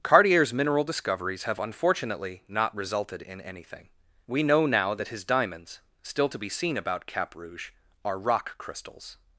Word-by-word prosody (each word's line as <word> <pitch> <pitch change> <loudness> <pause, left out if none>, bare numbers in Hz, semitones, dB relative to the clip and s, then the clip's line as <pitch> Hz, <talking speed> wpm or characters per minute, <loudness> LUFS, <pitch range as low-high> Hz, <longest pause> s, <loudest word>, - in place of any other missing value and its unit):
Cartier's 175 -9 +8
mineral 145 +3 +2
discoveries 95 - -3
have 110 -4 -3
unfortunately 105 - -2
not 110 +2 0
resulted 105 0 -4
in 95 +1 -14
anything. 95 -3 -15 0.4
We 135 +5 0
know 150 +1 +5
now 105 -7 +3
that - - -6
his 110 -6 -10
diamonds, 95 -11 -1 0.2
still 140 +8 0
to - - -9
be 105 - -7
seen 155 - -2
about 90 - -4
Cap - - -5
Rouge, 85 0 -12 0.3
are 95 - -3
rock 95 - -1
crystals. - - -13
105 Hz, 160 wpm, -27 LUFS, 95-145 Hz, 0.4 s, Cartier's